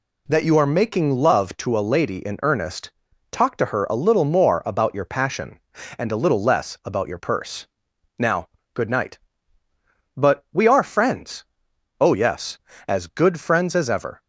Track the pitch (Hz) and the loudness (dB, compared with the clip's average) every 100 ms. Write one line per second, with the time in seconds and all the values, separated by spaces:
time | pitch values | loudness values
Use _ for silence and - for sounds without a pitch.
0 | _ _ - 156 160 156 143 160 226 196 | _ _ -2 0 4 4 4 2 0 0
1 | 147 127 156 110 95 - 123 110 104 147 | 0 2 4 4 0 -6 -2 0 0 0
2 | 127 92 104 104 147 131 80 - - _ | 0 -4 -8 -4 -2 -2 -4 -10 -16 _
3 | _ _ _ - 254 - 131 107 98 113 | _ _ _ -2 -2 0 -2 0 -2 0
4 | 185 220 147 175 147 85 - 104 113 98 | 2 2 2 4 4 2 -2 -2 -2 -2
5 | 92 135 131 - 78 - _ - - - | -6 -4 -4 -4 -12 -16 _ -20 -18 -8
6 | 117 110 160 110 110 92 - - - 101 | -4 -2 0 2 2 0 -2 -12 -6 -6
7 | 92 87 - 113 - - - _ _ _ | -6 -8 -6 -6 -6 -16 -16 _ _ _
8 | _ - 117 95 - _ _ - 110 123 | _ -4 -2 -2 -6 _ _ -6 -2 -2
9 | - - _ _ _ _ _ _ _ _ | -4 -12 _ _ _ _ _ _ _ _
10 | _ - 139 139 _ 170 220 262 - - | _ 0 2 2 _ 2 4 4 2 0
11 | 240 - - - _ _ _ _ _ _ | 0 -2 -10 -18 _ _ _ _ _ _
12 | 151 104 117 - - - _ - - 98 | 2 4 2 0 -10 -14 _ -16 -4 -4
13 | 87 - 175 170 - 170 180 180 131 98 | -4 2 2 2 0 0 2 -2 0 -4
14 | 80 - | -4 -14